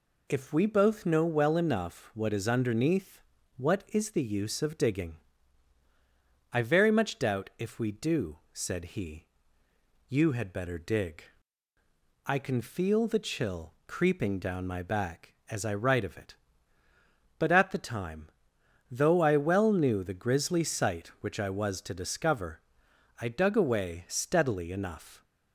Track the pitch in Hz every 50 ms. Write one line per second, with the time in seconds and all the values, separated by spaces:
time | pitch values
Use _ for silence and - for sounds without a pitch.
0 | _ _ _ _ _ _ 151 131 131 - 147 156 202 214 - 202 196 220 214 -
1 | - 175 160 156 160 170 160 151 147 151 160 170 170 160 127 95 87 85 - -
2 | - - _ 107 110 107 104 101 95 113 120 127 127 123 113 113 123 151 185 190
3 | 190 - - - _ _ _ _ _ _ _ - 123 147 185 196 - - - 214
4 | 214 - _ 180 135 110 104 98 101 107 - - 151 151 160 - 151 120 95 95
5 | 90 82 80 - _ _ _ _ _ _ _ _ _ _ _ _ _ _ _ _
6 | _ _ _ _ _ _ _ _ _ _ - 120 117 113 160 180 208 220 214 220
7 | 220 - - _ 131 110 101 98 95 - _ - 117 - - - 117 107 101 -
8 | - 156 165 151 98 78 76 - _ _ _ - - - 98 87 85 82 - 107
9 | 92 80 76 78 _ _ _ _ _ _ _ _ _ _ _ _ _ _ _ _
10 | _ _ 127 139 160 165 123 120 110 92 - 98 90 87 87 85 82 - 110 107
11 | 98 82 78 - - - _ _ _ _ _ _ _ _ _ _ _ _ _ _
12 | _ _ _ _ _ - 139 135 - - 131 120 113 - - - 180 190 208 220
13 | 233 214 - 214 - - - - 123 101 90 85 80 - _ _ _ - - -
14 | 180 185 185 185 131 101 98 92 - 95 90 92 92 92 90 90 90 - 107 104
15 | 98 85 82 - - - _ _ _ - 117 104 107 110 104 101 110 131 131 123
16 | 98 85 - - - - - _ _ _ _ _ _ _ _ _ _ _ _ _
17 | _ _ _ _ _ _ _ _ 165 156 170 185 196 - - 180 - - 120 104
18 | 92 80 78 78 76 - _ _ _ _ _ _ _ _ _ _ _ _ 127 120
19 | 143 156 175 180 165 147 151 147 143 160 175 196 220 220 208 180 147 131 110 98
20 | 90 90 95 92 - 117 131 143 139 - 180 170 160 - - - 131 107 87 82
21 | - - - _ - 104 - - 101 98 95 101 107 104 98 - - - 98 87
22 | 90 - - - - 160 151 113 92 82 80 - _ _ _ _ _ _ _ _
23 | _ _ _ - 120 120 117 - 185 202 208 240 180 131 117 104 95 87 85 87
24 | - - - - - - - 175 151 131 104 90 85 82 92 98 98 90 78 -
25 | - - - - _ _ _ _ _ _